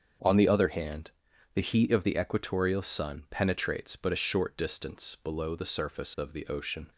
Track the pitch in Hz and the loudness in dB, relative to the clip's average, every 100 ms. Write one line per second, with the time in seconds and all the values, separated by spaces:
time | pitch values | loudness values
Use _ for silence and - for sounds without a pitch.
0 | _ _ 92 101 95 101 92 90 78 76 | _ _ 4 6 8 6 4 0 -6 -8
1 | 82 _ _ _ _ - - 113 113 113 | -12 _ _ _ _ -4 2 2 4 4
2 | 98 80 - 107 - 92 92 95 - - | 2 0 0 -2 -2 0 2 0 -2 -2
3 | 73 76 73 - 98 90 - - - - | -2 -6 -10 0 0 2 -2 -4 -6 -4
4 | 92 82 - 98 - - 80 - 67 - | -2 0 0 0 -2 -4 -4 -4 -8 -6
5 | - - 80 78 80 82 - - 76 - | -8 -6 -6 -4 -4 -4 -4 -2 -4 -6
6 | 71 - 71 73 - 73 - - 76 | -6 -6 -6 -8 -6 -6 -4 -8 -10